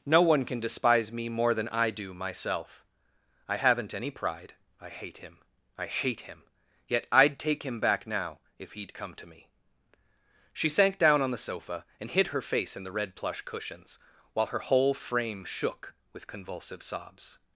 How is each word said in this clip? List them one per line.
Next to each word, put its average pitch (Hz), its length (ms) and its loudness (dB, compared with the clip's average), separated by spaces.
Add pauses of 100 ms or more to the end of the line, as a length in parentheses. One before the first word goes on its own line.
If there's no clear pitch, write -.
No 160 180 6
one 151 220 6
can 123 140 -4
despise 113 520 2
me 117 180 -4
more 117 240 2
than 110 140 0
I 113 240 0
do 98 220 -8
myself. 92 720 -4 (640)
I 101 100 -2
haven't 117 360 2
any 107 160 -6
pride. 87 440 -6 (260)
I 90 100 -14
hate 87 300 -12
him 85 180 -16 (400)
I 90 80 -4
hate - 360 -4
him; 82 200 -16 (460)
yet 120 240 0
I'd 143 260 8
take 151 260 -2
him 120 160 -4
back 107 280 2
now, 92 320 -2 (180)
if 95 160 -12
he'd 101 220 -10
come 92 180 -8
to - 140 -14
me." 82 240 -20 (1000)
She - 160 0
sank 196 280 4
down 151 240 6
on 131 80 2
the 123 160 -4
sofa 90 400 -6 (140)
and 110 100 -8
hid 185 200 2
her 139 120 -2
face 107 340 -2
in 95 80 -8
the 95 80 -8
red 101 240 -4
plush 92 260 -4
cushions, - 580 -10 (340)
while 110 140 2
her 117 120 -4
whole 135 360 4
frame 113 500 -4
shook - 480 -4 (200)
with - 120 -14
convulsive 92 560 -8
sobs. - 560 -10 (180)